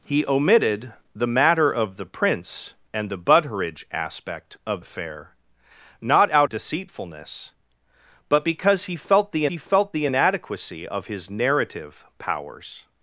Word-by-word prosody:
He 145 Hz, +1 st, 0 dB
omitted 135 Hz, -, +2 dB, 0.2 s
the 120 Hz, -, -1 dB
matter 145 Hz, +5 st, +4 dB
of 110 Hz, -5 st, -3 dB
the -, -, -8 dB
Prince -, -, -3 dB, 0.2 s
and 105 Hz, -1 st, -4 dB
the 100 Hz, -, -6 dB
Butteridge 95 Hz, -, +2 dB
aspect -, -, -8 dB
of -, -, -4 dB
affair, -, -, -11 dB, 0.7 s
not 140 Hz, -, +5 dB
out 145 Hz, -1 st, +5 dB
deceitfulness, 110 Hz, -, -8 dB, 0.8 s
but 150 Hz, 0 st, +3 dB
because 185 Hz, +4 st, +2 dB
he 180 Hz, -3 st, -6 dB
felt 200 Hz, +6 st, +2 dB
the 155 Hz, -2 st, 0 dB
he 155 Hz, +4 st, -1 dB
felt 195 Hz, +5 st, +1 dB
the 150 Hz, -1 st, -1 dB
inadequacy 130 Hz, -10 st, -1 dB
of 100 Hz, -1 st, -7 dB
his 100 Hz, -3 st, -8 dB
narrative 120 Hz, -, -2 dB
powers. -, -, -8 dB
140 Hz, 135 wpm, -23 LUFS, 105-165 Hz, 0.8 s, not